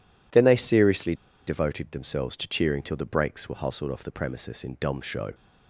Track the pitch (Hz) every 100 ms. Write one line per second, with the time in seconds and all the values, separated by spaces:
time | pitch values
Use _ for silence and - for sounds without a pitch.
0 | _ _ _ 120 127 123 - 113 104 92
1 | 85 82 _ _ - 80 78 - 69 71
2 | 65 73 62 - - - 82 71 - 71
3 | 71 80 73 - - - 69 - 71 65
4 | - - 67 64 - - 67 64 73 67
5 | - - 50 - _ _